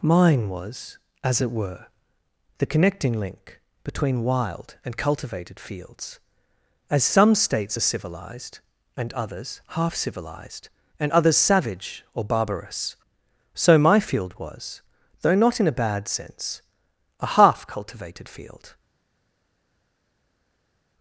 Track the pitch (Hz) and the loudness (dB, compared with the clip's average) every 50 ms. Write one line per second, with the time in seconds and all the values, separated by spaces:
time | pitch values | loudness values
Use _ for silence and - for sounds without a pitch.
0 | - 156 165 180 180 170 147 123 107 98 92 87 90 107 123 - - - - _ | 4 4 6 6 6 6 4 4 0 -4 -6 -6 -8 -10 -12 -14 -16 -18 -20 _
1 | _ _ _ _ - 131 127 - 135 120 123 110 104 92 90 - - _ _ _ | _ _ _ _ -2 -2 0 0 -2 -2 -2 -4 -4 -4 -6 -12 -16 _ _ _
2 | _ _ _ _ _ _ _ _ _ _ _ _ 139 - - 156 170 202 196 - | _ _ _ _ _ _ _ _ _ _ _ _ -4 0 2 2 2 2 2 0
3 | - 127 117 110 101 92 - _ _ - - _ _ _ _ _ _ - - - | -4 -2 -2 -2 -4 -6 -8 _ _ -20 -20 _ _ _ _ _ _ -10 -4 -2
4 | 147 135 131 120 113 123 131 127 120 98 82 - - - - _ _ - 113 - | -2 0 0 0 0 0 0 0 -2 -4 -6 -10 -14 -18 -20 _ _ -10 -8 -4
5 | - 143 147 - - 117 107 90 87 - 98 - - - 104 90 87 - - - | -2 -2 -2 -2 -4 -10 -10 -10 -10 -12 -16 -18 -14 -12 -12 -12 -12 -16 -16 -16
6 | - - - _ _ _ _ _ _ _ _ _ _ _ _ _ _ _ 165 143 | -16 -16 -16 _ _ _ _ _ _ _ _ _ _ _ _ _ _ _ 0 0
7 | - - - 202 208 220 220 208 - - - 113 101 101 - 113 - - - - | 2 4 6 6 6 6 6 4 2 -2 -2 -4 -4 -4 -4 -2 -2 -2 -2 -4
8 | - 90 85 85 87 87 117 123 - - - - _ _ _ _ _ _ _ - | -8 -8 -10 -10 -12 -12 -14 -14 -14 -16 -18 -20 _ _ _ _ _ _ _ -8
9 | 120 120 - 127 113 101 90 90 117 - - - _ _ - 165 165 170 - - | -8 -6 -4 -6 -6 -6 -8 -10 -10 -12 -14 -16 _ _ -4 -2 -2 -2 -2 -4
10 | - 127 - 98 80 80 82 - - - - - - - _ _ _ _ _ _ | -6 -6 -6 -6 -10 -10 -12 -14 -16 -16 -16 -18 -20 -20 _ _ _ _ _ _
11 | 151 147 - 170 151 165 156 - - - 202 190 143 120 95 92 - - - - | -2 2 4 4 6 6 4 4 2 4 2 2 2 0 -6 -8 -12 -14 -16 -16
12 | _ _ _ 123 107 104 113 113 110 107 101 82 - - - - - - - _ | _ _ _ -6 -2 0 0 0 0 0 -2 -6 -6 -10 -10 -8 -8 -10 -10 _
13 | _ _ _ _ _ _ _ _ _ _ _ - - - 165 156 147 160 196 214 | _ _ _ _ _ _ _ _ _ _ _ 2 6 6 6 8 8 6 6 4
14 | - - - 110 92 90 - - 92 76 - - - - - - _ _ _ _ | 4 0 -2 -2 -4 -4 -8 -10 -12 -12 -12 -14 -14 -16 -16 -16 _ _ _ _
15 | _ _ _ _ - 156 185 196 220 240 - - 208 165 117 - 117 107 104 101 | _ _ _ _ 0 2 4 4 4 4 4 2 0 0 2 0 -2 -2 -2 -4
16 | 104 - - - - - - - - - - - _ _ _ _ _ _ _ _ | -4 -6 -8 -8 -10 -12 -12 -12 -10 -10 -10 -12 _ _ _ _ _ _ _ _
17 | _ _ _ _ - - - 208 208 170 - - - - - - 104 - - 107 | _ _ _ _ -6 0 6 8 8 8 6 2 -10 -10 -10 -10 -10 -10 -12 -12
18 | 98 85 87 - 90 - - - - - - - - - - _ _ _ _ _ | -14 -14 -14 -16 -18 -16 -16 -16 -16 -16 -18 -20 -20 -20 -20 _ _ _ _ _
19 | _ _ _ _ _ _ _ _ _ _ _ _ _ _ _ _ _ _ _ _ | _ _ _ _ _ _ _ _ _ _ _ _ _ _ _ _ _ _ _ _
20 | _ _ _ _ _ _ _ _ _ _ _ _ _ _ _ _ _ _ _ _ | _ _ _ _ _ _ _ _ _ _ _ _ _ _ _ _ _ _ _ _